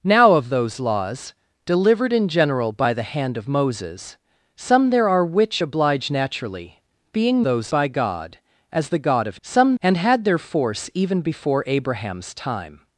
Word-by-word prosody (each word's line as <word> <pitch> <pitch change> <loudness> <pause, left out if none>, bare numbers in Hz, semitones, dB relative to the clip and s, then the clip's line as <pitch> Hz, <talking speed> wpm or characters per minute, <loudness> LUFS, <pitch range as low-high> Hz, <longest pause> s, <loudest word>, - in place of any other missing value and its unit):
Now 215 +2 +8
of 145 -7 +1
those 120 -3 -2
laws, 115 0 -4 0.3
delivered 220 +8 +3
in 230 -4 +2
general 145 -9 +1
by 120 +3 0
the 120 0 -5
hand 130 -1 -5
of 110 - -9
Moses, 130 -11 -4 0.4
some 255 +1 +3
there 240 -3 +3
are 185 -2 +3
which 210 +5 +1
oblige 150 -5 0
naturally, 120 -10 -5 0.3
being 240 +3 +2
those 115 - -2
by 145 -2 +1
God, 130 - -4 0.3
as 160 -4 -2
the 170 - -1
God 130 -6 0
of 100 - -10
some, 255 +1 +3
and 185 0 +3
had 235 +5 +2
their 195 -5 +2
force 125 - -4
even 190 0 -1
before 150 -4 -2
Abraham's 120 -9 -4
time. 75 -1 -8
145 Hz, 160 wpm, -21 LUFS, 120-190 Hz, 0.4 s, Now